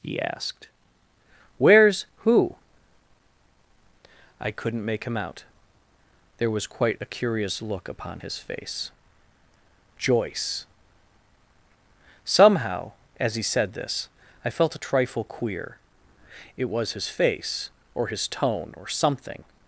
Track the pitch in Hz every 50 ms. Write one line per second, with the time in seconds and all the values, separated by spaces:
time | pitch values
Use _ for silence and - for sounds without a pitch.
0 | - - - 50 50 50 50 - - - - _ - - _ _ _ _ _ _
1 | _ _ _ _ _ _ - - - - _ - 123 170 202 220 214 208 190 -
2 | - _ _ _ - 220 240 214 - - - _ _ _ _ _ _ _ _ _
3 | _ _ _ _ _ _ _ _ _ _ _ _ _ _ _ _ _ _ _ _
4 | - - - - - - _ _ - 107 107 - - 120 113 117 101 110 110 104
5 | - 117 117 110 95 85 - - - _ _ _ _ _ _ _ _ _ _ _
6 | _ _ _ _ _ _ _ - 117 113 107 104 - - - - 127 117 - -
7 | 104 _ - - 127 120 113 110 104 95 - - 120 107 101 92 _ - - -
8 | - 90 87 87 92 98 - - - - - - - - - - - - _ _
9 | _ _ _ _ _ _ _ _ _ _ _ _ _ _ _ _ _ _ _ -
10 | - - 127 117 95 78 - - - - - - - _ _ _ _ _ _ _
11 | _ _ _ _ _ _ _ _ _ _ _ _ _ _ _ _ _ _ _ _
12 | _ - - _ _ - - - 196 214 202 151 117 104 90 90 85 101 - _
13 | _ _ _ - - 113 104 113 104 - - 123 107 95 - - - - - -
14 | - - _ _ - - - - - 120 - - 170 151 - - - - - 131
15 | 127 - - 120 107 - - - 123 110 95 85 85 - - - _ _ _ _
16 | _ - _ _ - - - - - - _ - 131 107 98 117 113 - - 104
17 | - - - - 180 135 90 - - - - - - - _ _ _ _ _ -
18 | 120 101 107 - - - - - 147 127 110 87 80 - - - 95 - - -
19 | - 147 143 - - - - - - _ _ _ _